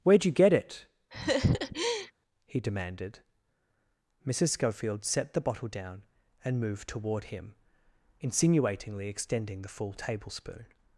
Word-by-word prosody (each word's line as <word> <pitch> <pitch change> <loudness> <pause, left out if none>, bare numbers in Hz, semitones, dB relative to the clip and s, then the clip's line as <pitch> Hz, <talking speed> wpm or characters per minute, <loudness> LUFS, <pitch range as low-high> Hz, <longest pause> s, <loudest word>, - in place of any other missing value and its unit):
"WHERE'D 195 +2 +9
you 180 - +5
get 185 +5 +8
it?" - - +1 1.6
he 130 - -3
demanded. 95 -3 -6 1.1
Missus 135 +5 +2
Schofield 105 -2 -1
set 105 - +1
the - - +1
bottle 115 - -4
down 95 -1 -10 0.4
and 125 -1 -1
moved 105 -2 -4
toward 110 -2 -4
him, - - -12 0.6
insinuatingly 120 - +2
extending 105 -2 -4
the 100 - -11
full 100 0 -7
tablespoon. 110 +1 -8
110 Hz, 115 wpm, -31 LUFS, 100-125 Hz, 1.6 s, WHERE'D